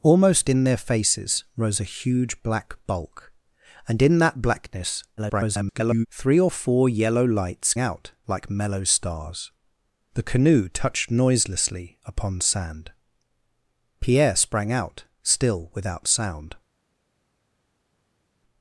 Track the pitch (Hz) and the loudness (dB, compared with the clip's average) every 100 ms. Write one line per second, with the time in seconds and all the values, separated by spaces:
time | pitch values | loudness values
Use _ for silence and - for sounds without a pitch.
0 | 156 180 190 160 - 131 131 127 - 117 | 6 6 6 4 2 2 2 0 0 0
1 | 104 - 98 - - - 113 101 98 - | 0 -2 -2 -6 -6 -4 -2 -2 -4 -4
2 | 127 123 123 - 117 110 - - - 92 | 0 0 0 -4 -4 -4 -6 -14 -6 -6
3 | 80 - - _ _ _ - - - 113 | -6 -16 -20 _ _ _ -20 -16 -4 4
4 | 139 170 165 131 117 110 - 92 87 - | 4 6 2 2 -2 -2 -6 -8 -8 -8
5 | - - 107 104 107 101 98 - 113 113 | -12 -8 -4 0 0 -2 -4 -2 0 0
6 | 113 - 131 156 180 - - 123 131 110 | -2 -2 2 4 2 0 0 2 2 2
7 | 110 117 127 104 90 90 - 120 123 82 | 0 2 2 0 -2 -4 -4 -2 -4 -6
8 | - _ - 95 - 101 104 98 95 - | -16 _ -6 -6 -4 -4 -2 -2 0 0
9 | 92 80 78 87 - _ _ _ _ _ | -2 -8 -10 -12 -14 _ _ _ _ _
10 | _ - - 123 147 147 92 - 127 - | _ -8 -2 2 6 4 2 -2 -4 -2
11 | - 117 127 123 - 90 - 92 87 _ | -2 2 2 2 0 -4 -4 -6 -14 _
12 | - - 101 92 - 101 85 78 80 _ | -10 -6 -4 -2 -2 -2 -6 -12 -18 _
13 | _ _ _ _ _ _ _ _ _ _ | _ _ _ _ _ _ _ _ _ _
14 | - 127 143 92 - 107 104 123 95 - | 2 4 4 2 -2 -2 -2 -4 -6 -12
15 | - _ - - 123 95 82 - 95 87 | -20 _ -4 0 0 -2 -6 -8 -8 -8
16 | - - 104 80 78 - _ _ _ _ | -4 -2 -2 -8 -14 -18 _ _ _ _
17 | _ _ _ _ _ _ _ _ _ _ | _ _ _ _ _ _ _ _ _ _
18 | _ _ _ _ _ _ | _ _ _ _ _ _